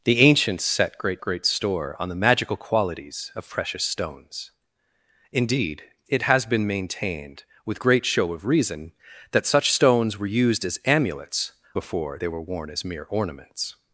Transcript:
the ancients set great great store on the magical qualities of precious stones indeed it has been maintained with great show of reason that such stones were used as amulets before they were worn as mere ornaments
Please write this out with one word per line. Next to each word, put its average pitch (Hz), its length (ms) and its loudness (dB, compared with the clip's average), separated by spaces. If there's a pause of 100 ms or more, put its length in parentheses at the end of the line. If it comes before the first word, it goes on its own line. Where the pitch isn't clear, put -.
the 120 160 4
ancients 135 440 6
set - 340 0
great 92 240 -4
great 90 260 -4
store 85 560 -2
on 87 80 -4
the 87 80 -6
magical 110 400 2
qualities 87 800 -4
of - 140 -12
precious - 340 -6
stones - 680 -8 (840)
indeed 120 500 0 (240)
it 131 140 -2
has 131 240 2
been 113 200 2
maintained 90 800 -6 (220)
with 107 180 -6
great 127 220 4
show 90 260 2
of 82 140 -8
reason 101 480 0 (380)
that 110 140 2
such - 240 2
stones 117 480 4
were 104 220 -2
used 120 240 2
as - 220 -6
amulets 101 680 0 (220)
before 78 440 -4
they 87 120 -4
were 82 120 -6
worn 82 280 -8
as 76 160 -8
mere 85 240 -8
ornaments 90 680 -6 (180)